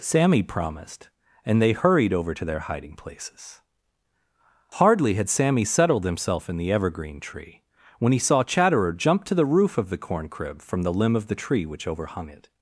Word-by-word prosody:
Sammy 165 - +3
promised, 80 -4 -9 0.4
and 110 +1 +2
they 110 0 +4
hurried 155 - +3
over 85 -3 -2
to 80 +4 -8
their 80 -1 -5
hiding 75 -1 -10
places. - - -15 1.1
Hardly 190 - +4
had 105 0 -3
Sammy 135 -2 +2
settled 160 - +3
himself 90 -2 -4
in 90 - -6
the 85 +3 -3
evergreen 80 -8 -3
tree - - -15 0.4
when 120 +2 +2
he - - +2
saw 130 +2 +3
Chatterer 130 - +2
jump 160 - +1
to 210 - -3
the 165 -5 +3
roof 185 +7 +2
of 105 -5 -2
the 90 - -5
corn 80 -4 -8
crib - - -11
from 90 -1 -5
the 90 -1 -2
limb 115 +4 +1
of 110 -2 -3
the 105 - -5
tree 110 - -3
which 75 -1 -11
overhung 80 +1 -9
it. 75 - -24
100 Hz, 190 wpm, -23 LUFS, 85-140 Hz, 1.1 s, they